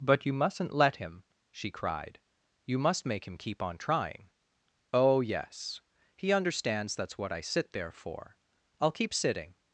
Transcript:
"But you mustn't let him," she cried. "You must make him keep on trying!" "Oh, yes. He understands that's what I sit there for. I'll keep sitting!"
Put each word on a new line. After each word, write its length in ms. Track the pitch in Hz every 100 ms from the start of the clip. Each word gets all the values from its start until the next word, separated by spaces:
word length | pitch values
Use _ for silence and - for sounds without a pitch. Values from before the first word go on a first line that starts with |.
"But 240 | 135 135
you 80 | 143
mustn't 400 | 135 160 - 180
let 220 | 147 139
him," 280 | - 82 85 _ _ _
she 180 | - 104
cried. 480 | - 90 78 73 - _ _ _ _
"You 140 | - 127
must 260 | 151 185
make 220 | 131 104 -
him 100 | 87
keep 240 | - 98
on 160 | 92 85
trying!" 520 | - 160 90 - - _ _ _ _ _ _
"Oh, 300 | 127 135 135
yes. 580 | 117 90 - - - - _ _ _ _
He 160 | 190
understands 640 | 196 180 - 123 107 104
that's 220 | - 95 -
what 140 | 98
I 100 | 85
sit 300 | - 170 156
there 200 | 101 82
for. 440 | - - 80 - _ _ _ _ _
I'll 120 | 156
keep 220 | - 226
sitting!" 400 | - 147 95 78 _ _